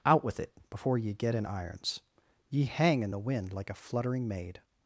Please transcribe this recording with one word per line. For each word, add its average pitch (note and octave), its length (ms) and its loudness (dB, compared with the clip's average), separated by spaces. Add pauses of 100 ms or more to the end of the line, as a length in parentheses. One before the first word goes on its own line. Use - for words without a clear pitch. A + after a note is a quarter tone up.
"Out D3+ 180 8
with A2+ 160 0
it - 140 -6 (160)
before - 280 0
ye A2 160 -2
get A#2 220 0
in G#2+ 120 0
irons. F#2 560 -6 (500)
Ye C#3+ 140 2
hang D3+ 380 4
in G2 100 -2
the G2+ 80 -2
wind G#2 340 -2
like G2 160 -6
a G2 60 -8
fluttering B2 520 -2
maid." F2+ 340 -6 (240)